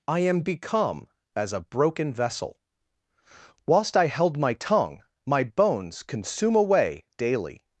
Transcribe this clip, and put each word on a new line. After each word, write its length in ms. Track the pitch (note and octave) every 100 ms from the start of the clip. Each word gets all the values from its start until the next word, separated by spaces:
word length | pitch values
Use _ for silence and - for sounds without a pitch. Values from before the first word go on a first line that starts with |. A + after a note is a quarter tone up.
| -
I 120 | E3+
am 220 | F3+ F3+
become 680 | E3 E3+ - A3 D#3+ D2+ - _ _
as 180 | G#2 G#2
a 80 | G2
broken 520 | E2 B2 D#3 D#3+ D3+
vessel.' 440 | A#2+ A#2+ - - _ _ _ _ _ _ _ _ - - _ -
"Whilst 280 | F3 G#3+
I 120 | G3 E3
held 300 | C3+ F3 D3
my 160 | C#3
tongue, 500 | A#2 - G#3 F2+ D2 _ _
my 180 | - C#3
bones 600 | B2 - G#3 A#2 F2+ -
consume 520 | - A#2 F#2+ - A3
away 480 | A3 G3+ F#3+ F#2+ D2+ _ -
daily. 460 | A#2+ B2+ D#2+ - _ _